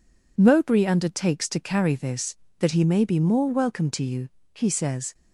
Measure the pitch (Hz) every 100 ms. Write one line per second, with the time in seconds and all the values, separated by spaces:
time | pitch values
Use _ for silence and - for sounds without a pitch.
0 | _ _ _ - 202 302 302 220 190 180
1 | 170 - 190 156 - 165 - 196 180 139
2 | 135 123 - - - _ 165 165 165 185
3 | 220 165 165 240 277 254 254 - 156 -
4 | 135 127 127 _ _ - 220 - 147 131
5 | - - _